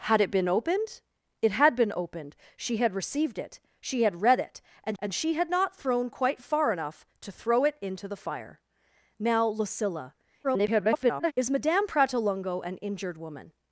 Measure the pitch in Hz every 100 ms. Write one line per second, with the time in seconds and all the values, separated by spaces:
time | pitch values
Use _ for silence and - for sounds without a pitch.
0 | - 220 202 196 180 190 320 392 440 -
1 | _ _ _ _ 220 202 302 240 220 180
2 | 175 170 147 - - - - 220 233 185
3 | - 285 311 196 - - _ _ - 254
4 | 226 175 214 240 156 - _ - - 214
5 | 208 - 320 311 330 359 381 - 269 247
6 | 247 - 262 - - 302 285 175 151 -
7 | _ _ - - 226 240 285 285 196 190
8 | 196 196 - 143 113 160 _ _ _ _
9 | _ _ 220 226 226 220 208 - 208 165
10 | 131 _ _ _ 277 254 202 220 185 302
11 | 247 143 330 254 247 277 285 349 403 302
12 | 269 247 208 190 185 180 175 190 202 196
13 | 185 160 160 143 95 _ _